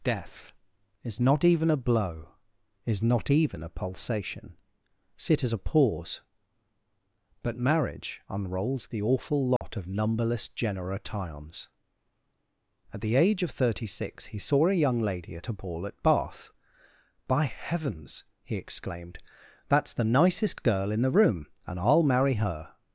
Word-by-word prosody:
Death - - -5 0.5
is 115 -2 +2
not 135 +6 +3
even 165 -2 +4
a 155 - +3
blow, 105 - -2 0.6
is 110 -4 0
not 120 +2 +1
even 145 - +2
a 85 - -8
pulsation; 95 +4 -2 0.6
sit 150 -3 +4
as 120 - +3
a 115 - -1
pause. 115 - +1 1.2
But 120 0 -4
marriage 145 +4 -1
unrolls 100 +6 -2
the 110 -3 -6
awful 130 +4 0
lot 125 -2 -2
of 95 -5 -7
numberless 110 +3 +1
genera 95 -2 -5
tions." 80 -6 -5 1.3
At 100 - -9
the 110 +2 -1
age 185 +5 +3
of 180 - -1
thirty 120 -3 -1
six - - +2
he 105 - -10
saw 145 - +5
a 195 - +1
young 140 -9 +1
lady 90 -6 -4
at 85 - -9
a - - -2
ball 90 -4 -8
at - - -11
Bath." - - 0 0.7
By 140 +4 +1
heavens!" 125 - -3 0.2
he - - -5
exclaimed," 85 0 -1 0.5
that's - - +5
the 120 - -1
nicest 175 - +4
girl 100 -3 0
in 110 +2 -1
the 130 - +2
room, 105 - +2 0.2
and 90 - -7
I'll 145 - +4
marry 135 -1 +2
her." 100 -8 -5
115 Hz, 145 wpm, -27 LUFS, 95-135 Hz, 1.3 s, saw